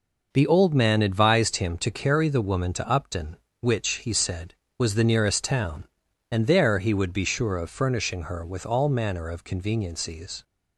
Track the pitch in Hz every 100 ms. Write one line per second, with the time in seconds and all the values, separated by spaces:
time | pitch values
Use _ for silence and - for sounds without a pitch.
0 | _ _ _ 135 151 170 190 143 113 107
1 | 104 95 110 113 107 - 90 87 - -
2 | 135 151 160 139 98 92 90 - - 135
3 | - 87 78 - _ _ 120 110 - -
4 | 120 101 - 90 85 _ _ _ 120 104
5 | 113 113 104 - - 135 92 76 - _
6 | _ _ _ 117 113 185 135 101 98 101
7 | 92 95 90 - 117 90 85 - 135 120
8 | - 90 80 87 85 92 113 120 147 127
9 | 107 90 82 85 - 92 98 113 92 82
10 | - 82 - - _ _ _